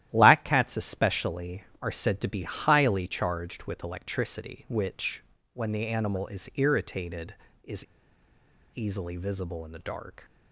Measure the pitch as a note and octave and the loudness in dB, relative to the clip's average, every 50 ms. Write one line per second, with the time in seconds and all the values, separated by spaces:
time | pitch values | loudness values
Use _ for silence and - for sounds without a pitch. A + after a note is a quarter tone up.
0 | _ _ - A2 G#2+ A#2 D#3 - - - D3+ C3+ A#2+ - - A2 - - - - | _ _ 4 10 10 10 10 8 4 2 2 2 2 2 -2 -2 0 -2 2 2
1 | A2+ G2 - - - G2 E2+ F2 F2 F2 F2+ G2+ - - - - - A#2 - - | 2 2 2 0 -2 -4 -4 -6 -8 -8 -10 -10 -12 -18 -16 -8 -6 -2 0 2
2 | - A#2 G2 - - G2+ - G2 E2+ - - - - - D3 D3 C#3+ B2 G2+ F#2+ | 2 2 2 0 -4 -4 -4 -6 -6 -6 -8 -2 4 4 4 6 6 4 2 0
3 | F2+ - - - G#2+ F2+ F2 E2+ F2 F2+ - - - - F#2 - - E2+ F2+ F#2 | -2 -4 -4 -2 -2 -2 -2 -4 -6 -10 -10 -10 -8 -8 -8 -6 -6 -8 -8 -10
4 | - - - - A#2+ - - - F#2+ - - - - - A#2 A2 F#2+ F#2+ - - | -10 -6 -4 -2 -2 -2 -2 -6 -6 -10 -14 -14 -10 -4 -2 0 0 -2 -4 -4
5 | - - - - - _ _ _ _ _ _ B2 A2+ G#2+ G#2+ G#2+ A2 A2 A2+ A2+ | -6 -6 -6 -8 -18 _ _ _ _ _ _ -6 -4 -2 -2 -2 -2 -2 -2 0
6 | A2 G#2 G2 F#2 G2 - G2+ G2 - - - - C3+ D3 C#3+ G#2+ - - - F#2+ | 0 0 0 -2 -4 -6 -6 -8 -8 -6 -2 0 2 4 2 2 0 -2 -6 -6
7 | F2 E2+ E2+ E2 E2 - - - - - _ _ _ - G#2+ - - _ _ _ | -6 -6 -6 -8 -8 -10 -12 -18 -20 -20 _ _ _ -8 -8 -8 -8 _ _ _
8 | _ _ _ _ _ _ _ _ _ _ _ _ _ _ _ B2 A2 G#2 F#2+ G2 | _ _ _ _ _ _ _ _ _ _ _ _ _ _ _ -6 -4 -4 -4 -4
9 | F2 F2 F2 F2 F2+ G2+ G2 F#2+ F2+ E2+ F2 E2 D#2+ D#2+ D#2+ E2 - F#2 F2 F2 | -6 -6 -6 -4 -4 -4 -4 -4 -6 -6 -6 -8 -10 -10 -12 -10 -10 -8 -8 -8
10 | - - - - - - _ _ _ _ | -10 -14 -16 -18 -20 -20 _ _ _ _